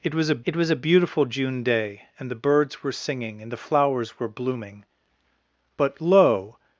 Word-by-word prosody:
"It 170 -3 -3
was 160 -1 +1
a 120 -6 -3
it 170 - -2
was 170 -1 +1
a 155 - -2
beautiful 170 -4 +4
June 130 0 -3
day, 110 -4 -1
and 130 -2 -9
the 115 -2 -8
birds 145 0 +1
were 135 -2 -3
singing, 115 -7 -6
and 115 +2 -13
the 120 - -8
flowers 140 -6 0
were 120 -2 -4
blooming; 110 -4 -7 0.9
but, 140 +2 -1
lo! 160 - +4
130 Hz, 185 wpm, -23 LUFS, 115-150 Hz, 0.9 s, beautiful